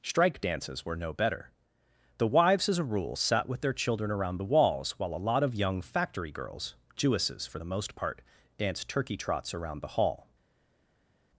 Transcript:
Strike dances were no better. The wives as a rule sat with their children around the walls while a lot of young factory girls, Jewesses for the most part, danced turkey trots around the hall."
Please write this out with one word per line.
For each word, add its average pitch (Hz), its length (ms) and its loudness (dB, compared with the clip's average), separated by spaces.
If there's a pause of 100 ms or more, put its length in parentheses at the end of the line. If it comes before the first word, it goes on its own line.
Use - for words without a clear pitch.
Strike 170 380 2
dances 76 420 -4
were 85 120 -4
no 82 180 -4
better. - 380 -2 (640)
The 117 100 2
wives 170 420 6
as 180 100 2
a 170 40 0
rule 95 320 0
sat - 320 2
with 123 140 -4
their 139 120 0
children 107 360 0
around 98 280 0
the 98 80 -2
walls 98 520 4
while 90 160 -2
a 90 140 -2
lot 127 160 2
of 127 120 0
young 95 260 0
factory 98 500 -4
girls, - 440 -8 (200)
Jewesses - 520 0
for - 120 -10
the 82 60 -6
most 92 320 -4
part, - 260 -6 (360)
danced 98 300 -2
turkey 123 280 -2
trots - 380 -4
around 80 260 -6
the - 160 -8
hall." 92 340 0 (1080)